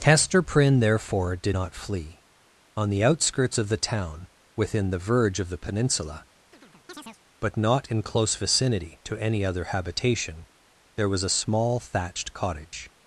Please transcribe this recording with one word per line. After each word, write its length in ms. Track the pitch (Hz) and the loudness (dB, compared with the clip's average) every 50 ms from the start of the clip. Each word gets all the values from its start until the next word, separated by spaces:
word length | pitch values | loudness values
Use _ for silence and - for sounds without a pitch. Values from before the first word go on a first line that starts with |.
| - | 8
Hester 380 | 139 156 151 - - - 185 | 6 6 6 4 4 2 2
Prynne, 380 | 160 - - 151 139 139 139 127 | 2 4 4 4 6 6 6 6
therefore, 560 | 113 107 110 110 - - 110 98 90 90 92 | 6 4 4 2 0 -2 -2 0 0 0 -2
did 240 | 87 - 104 | -2 -2 0
not 240 | 95 95 92 - - | 0 0 -2 -4 -8
flee. 480 | - - - 101 90 78 78 85 _ _ _ _ _ _ _ _ _ _ _ _ | -12 -6 -6 -6 -6 -6 -10 -16 _ _ _ _ _ _ _ _ _ _ _ _
On 140 | 107 107 104 | -2 0 0
the 140 | 101 98 107 | 2 4 4
outskirts 560 | 127 165 - - - - - 131 123 - - | 4 4 4 0 -2 0 0 0 0 0 -2
of 100 | 110 101 | 0 0
the 80 | 110 | 0
town, 500 | - - - 120 107 92 80 78 82 90 - _ _ _ _ _ | -2 0 -2 -2 -4 -4 -6 -8 -12 -16 -18 _ _ _ _ _
within 340 | - 104 - - 110 98 95 | -2 -2 0 0 0 0 0
the 80 | 95 | -2
verge 420 | 87 90 101 120 123 117 104 92 101 | -2 0 2 4 4 4 2 2 -2
of 100 | 95 87 | -4 -4
the 80 | 90 | -6
peninsula, 680 | - - - 98 107 120 131 - - 80 76 78 78 - _ _ _ _ _ - - - 214 - - _ - 349 294 - 226 220 _ _ _ _ _ | -8 -8 -4 -2 0 0 0 0 -2 -4 -8 -10 -14 -16 _ _ _ _ _ -20 -20 -20 -20 -20 -20 _ -20 -18 -18 -18 -18 -20 _ _ _ _ _
but 180 | - 104 - | -6 -4 -2
not 320 | 113 107 110 123 139 - - | 0 2 2 2 0 0 -2
in 140 | 120 110 104 | -4 -4 -4
close 320 | - - 120 110 107 - | -2 0 0 0 0 -2
vicinity 640 | - 104 - - - 131 127 117 92 87 82 - _ _ | -4 -2 -2 0 0 2 0 0 -2 -4 -8 -16 _ _
to 140 | - 110 | -10 -8
any 260 | 110 110 110 113 104 98 | -4 -2 -2 0 0 0
other 220 | 95 90 90 85 | -2 -2 -4 -4
habitation, 800 | - - 98 90 101 - - - 123 120 - - - 80 82 82 _ _ _ _ _ _ _ _ _ _ | -4 -4 -4 -4 -4 -6 -2 0 0 0 0 -4 -8 -12 -16 -18 _ _ _ _ _ _ _ _ _ _
there 120 | - 104 | -2 0
was 160 | 98 98 92 95 | 0 0 0 -2
a 60 | 92 | -2
small 500 | - - - - 104 110 117 120 123 120 | -2 -2 0 0 0 0 2 0 -2 -2
thatched 520 | - - - 98 87 87 - - - - | -4 -4 -4 -4 -4 -4 -8 -10 -10 -10
cottage. 580 | - - - 92 80 76 76 - - - - - _ _ _ | -8 -6 -4 -4 -4 -6 -12 -16 -16 -16 -16 -18 _ _ _